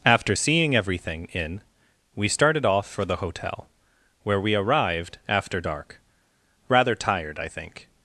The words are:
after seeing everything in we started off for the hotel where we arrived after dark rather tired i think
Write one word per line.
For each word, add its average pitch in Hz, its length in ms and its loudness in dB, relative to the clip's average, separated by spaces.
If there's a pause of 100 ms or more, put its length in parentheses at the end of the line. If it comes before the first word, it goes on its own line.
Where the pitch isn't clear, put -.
after 117 300 6
seeing 151 420 2
everything 90 580 -2
in 85 280 -6 (540)
we 104 120 -2
started 147 380 2
off 98 220 2
for - 180 -4
the 90 120 -2
hotel - 520 -8 (540)
where 101 160 0
we 104 160 0
arrived 98 720 -2
after 98 340 0
dark 80 420 -8 (680)
rather 127 260 4
tired 80 440 -4
i - 100 -8
think - 440 -14 (140)